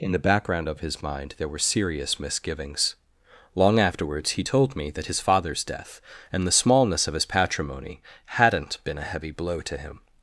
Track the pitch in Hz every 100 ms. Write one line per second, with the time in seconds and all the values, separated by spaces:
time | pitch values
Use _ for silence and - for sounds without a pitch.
0 | 95 90 101 104 - 85 78 76 80 -
1 | 76 71 67 - 78 76 - 110 95 76
2 | 69 - 69 - - 76 73 71 - -
3 | _ _ _ - _ 92 95 110 98 -
4 | 76 76 - - - 131 135 80 73 -
5 | 92 90 - 95 85 71 - - - -
6 | - - - 92 90 - 123 131 120 82
7 | - 78 - 92 90 - 71 67 65 87
8 | - - - - 117 85 73 - - 73
9 | 71 80 80 73 87 85 - 71 69 69
10 | _ _